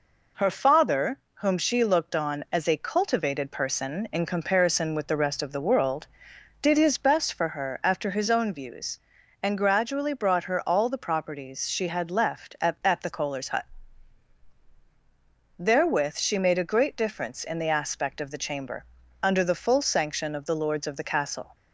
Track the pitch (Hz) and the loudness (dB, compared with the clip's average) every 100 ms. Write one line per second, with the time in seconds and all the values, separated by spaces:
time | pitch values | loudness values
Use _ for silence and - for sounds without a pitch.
0 | _ _ _ - 196 - 269 311 247 139 | _ _ _ 0 0 4 6 6 6 2
1 | 160 269 _ - 202 180 - 240 226 175 | 0 -4 _ -4 -2 0 0 2 4 4
2 | - 160 147 147 - 175 160 156 - 349 | 2 -2 -2 -4 -2 -2 0 -2 2 0
3 | 403 190 147 139 139 - 135 - 135 160 | 2 0 0 -2 -6 -2 -2 -2 -4 -6
4 | 220 165 165 175 - 190 175 - 160 156 | -4 -4 -2 -2 0 2 2 2 -2 -2
5 | 147 151 147 - 135 139 156 240 135 139 | -2 0 0 -2 -6 -4 2 2 2 -2
6 | - _ - - - _ 285 302 311 254 | -10 _ -20 -20 -20 _ 2 4 4 4
7 | 269 311 - - 165 151 135 127 185 185 | 2 2 0 -4 -4 -4 -6 -2 0 0
8 | 208 196 208 233 220 156 127 - - - | -2 -2 0 0 0 -6 -10 -10 -12 -12
9 | _ _ _ _ 202 202 202 202 233 277 | _ _ _ _ -4 2 2 2 0 -2
10 | 294 277 202 180 175 185 - 185 240 254 | -2 0 2 2 0 -4 2 2 2 -2
11 | - 160 156 143 131 135 - - 180 175 | -2 -2 -2 -10 -10 -8 -6 -4 -2 -2
12 | 170 190 196 139 - - 165 165 202 175 | -2 0 0 -2 -16 -2 -2 2 0 0
13 | 175 - 147 135 - - - - - - | -4 -4 -4 -4 -4 -4 -6 -18 -18 -20
14 | - - _ _ - _ - - _ _ | -20 -20 _ _ -20 _ -20 -20 _ _
15 | _ _ _ _ _ - 180 240 339 185 | _ _ _ _ _ -4 4 4 4 2
16 | 143 - - 202 185 180 175 214 285 - | 0 -2 -2 2 2 2 2 2 2 0
17 | 220 - 120 - - 165 160 151 143 - | -4 -4 -8 -8 -8 -4 0 0 -2 -4
18 | 139 - 143 143 - 143 135 - - - | -4 -4 -8 -6 -6 -6 -8 -10 -12 -20
19 | - _ 190 185 180 170 - 269 285 180 | -20 _ 2 2 2 0 2 2 2 0
20 | 151 - 156 147 147 160 156 151 151 139 | -2 -4 -4 -6 -2 -2 0 -2 -4 -8
21 | 151 151 143 - - - _ | -2 -2 -2 -8 -12 -20 _